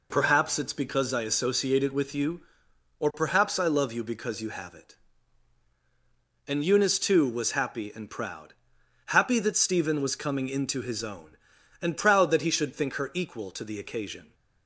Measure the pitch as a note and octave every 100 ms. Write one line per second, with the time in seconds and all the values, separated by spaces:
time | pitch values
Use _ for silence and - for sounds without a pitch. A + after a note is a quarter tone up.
0 | _ C3+ C#3+ D3 D#3 - C3+ - B2+ C#3
1 | B2+ B2 A2 - B2 B2 C3 C3+ C3+ C3+
2 | C#3+ C#3+ C#3+ F3 - _ _ _ _ _
3 | D3+ - D#3 F#3 G#3 - F3 C#3+ C3+ A#2
4 | A2+ A2 B2+ G#2+ A2 G2 F2 E2 - -
5 | _ _ _ _ _ _ _ _ _ _
6 | _ _ _ _ - C#3+ D#3 G3+ G3 -
7 | - F#3+ C3+ A#2 A2 C#3+ B2 A#2+ G#2 A2+
8 | G#2 - G#2+ D#2+ D#2 - _ _ _ _
9 | - F3 G3 A#3+ G3+ - - F3+ D3+ D3+
10 | C3+ - D3+ C#3 C3 C3+ C3+ C3 A2 G#2+
11 | A2 F#2+ D#2 - _ _ _ _ E3+ D#3
12 | G#3 G3+ E3+ D#3 D#3+ - D3 - C#3 -
13 | C#3 F3 E3 A#2 F#2+ - G#2+ G#2 - A#2+
14 | F#2+ F2+ - _ _ _